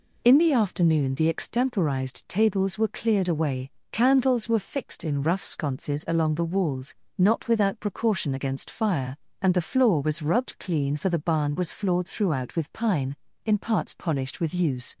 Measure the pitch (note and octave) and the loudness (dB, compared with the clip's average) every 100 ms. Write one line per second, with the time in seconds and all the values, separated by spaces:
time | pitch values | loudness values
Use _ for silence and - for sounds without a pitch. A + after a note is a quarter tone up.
0 | _ _ B3 C#4 E4+ C4 G3+ - E3+ D#3 | _ _ 4 6 6 2 0 2 4 4
1 | C3+ C3+ D#3+ - - A#3 B3+ G#3+ D#3 C3 | 0 2 0 0 -2 0 0 0 0 0
2 | C3 - - F#3+ A3 F#3+ F#3+ G#3+ A3 - | -4 -6 -6 0 2 2 -2 0 -2 -2
3 | A3+ G#3 F3+ D3+ D#3 C3 C3 - _ - | 0 2 0 0 0 -2 -6 -14 _ 0
4 | B3+ C4+ B3+ B3 - A3+ - C#4 - - | 4 4 4 0 0 -2 0 -8 -6 -6
5 | E3 C#3+ D3 F#3 - - D3 C3 - D3 | -2 0 0 0 -2 -4 -4 -2 -4 -4
6 | - E3 D#3+ D3+ E3 F#3+ E3+ C3 C3 - | 0 0 0 0 -2 0 -2 -4 -8 -14
7 | - - F#3+ A3+ - A3 G3 - G3+ - | -14 2 2 2 0 2 0 0 -8 -2
8 | A#3 G3 C#3+ C3+ C3+ C3+ - - A3 D#3 | -2 0 -2 -2 -2 -4 -8 -4 0 0
9 | B2+ C#3 - _ F#3 F3+ - C4 B3 D#3+ | -2 -8 -16 _ 0 0 0 2 2 2
10 | C#3+ D3+ D3 G3+ C4 - - D#3+ C#3 D3 | 0 -2 0 0 -2 -12 -4 -2 0 0
11 | F#3 D#3+ D#3+ D#3 D3 D3 F3 - G3 F3+ | -2 -2 0 0 0 -2 -4 -2 -2 -2
12 | F3+ - G3+ C#3 B2+ E3+ D3+ - A3+ D#3+ | -2 -4 -2 -2 -2 -4 -6 -4 -2 0
13 | C3 C#3+ - _ - G#3 - G3 - - | -2 -6 -16 _ -2 -2 0 -2 -2 -6
14 | F3 C#3+ C3 - D#3+ F3+ E3+ B2+ - - | -2 -2 -4 -4 -4 0 -2 -2 -6 -8